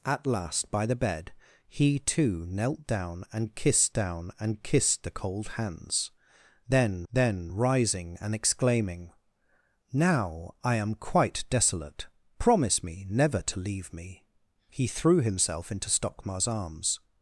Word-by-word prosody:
At - - -2
last, - - -1
by 105 0 0
the 125 +3 0
bed, 115 -11 -3 0.4
he, 145 -1 +2
too, 110 - +1
knelt 120 - -4
down 90 -4 -5
and 110 0 -5
kissed - - +5
down 85 +1 -4
and 110 -1 -4
kissed - - +3
the - - -8
cold 100 +3 -7
hands. 105 -8 -3 0.6
Then 115 -10 +2
then 110 -10 +1
rising 100 -6 +1
and 105 +1 -5
exclaiming, 105 -7 +1 0.8
"Now 120 - 0
I 125 -1 +2
am 110 0 -2
quite - - +1
desolate. 90 - +1 0.3
Promise - - +4
me 90 +3 -11
never 135 +10 +2
to 100 - -3
leave 95 -2 -7
me," 90 +3 -15 0.4
he 130 - -2
threw 165 +7 +4
himself 95 -3 0
into 100 -4 -5
Stockmar's 95 +1 0
arms. 95 -9 -2
105 Hz, 135 wpm, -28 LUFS, 90-125 Hz, 0.8 s, kissed